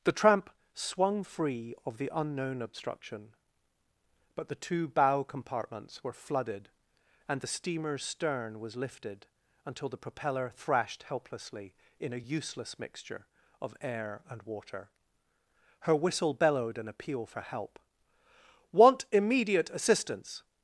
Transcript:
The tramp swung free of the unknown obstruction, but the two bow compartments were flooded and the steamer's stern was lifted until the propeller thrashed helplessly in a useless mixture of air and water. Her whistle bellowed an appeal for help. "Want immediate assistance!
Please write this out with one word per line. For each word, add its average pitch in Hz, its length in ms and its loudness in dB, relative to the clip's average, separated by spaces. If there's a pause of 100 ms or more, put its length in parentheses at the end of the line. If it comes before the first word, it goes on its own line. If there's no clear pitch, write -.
The 180 80 4
tramp 202 380 6 (240)
swung 196 500 0
free 123 520 -4 (100)
of 117 140 -8
the 139 140 -4
unknown 135 500 -4
obstruction, 107 720 -10 (1000)
but 160 120 -8
the 139 80 -8
two 170 320 -2
bow 139 340 4
compartments 120 840 -8
were 120 100 -6
flooded 113 560 -6 (600)
and 139 100 -2
the - 80 -8
steamer's 156 560 -6
stern 120 560 -4
was 110 160 -10
lifted 120 520 -8 (360)
until 139 260 -8
the - 100 -10
propeller 131 560 -4
thrashed - 480 0
helplessly 110 720 -10 (240)
in 123 140 -6
a 123 100 -8
useless 127 580 -6
mixture - 460 -12 (340)
of 131 220 -8
air 110 480 -6
and 113 140 -10
water. 101 460 -8 (920)
Her 160 160 4
whistle 160 360 0
bellowed 127 460 4
an 107 100 -8
appeal 117 380 -6
for 104 160 -10
help. - 360 -8 (960)
"Want 240 400 10
immediate 208 580 4
assistance! - 720 0 (200)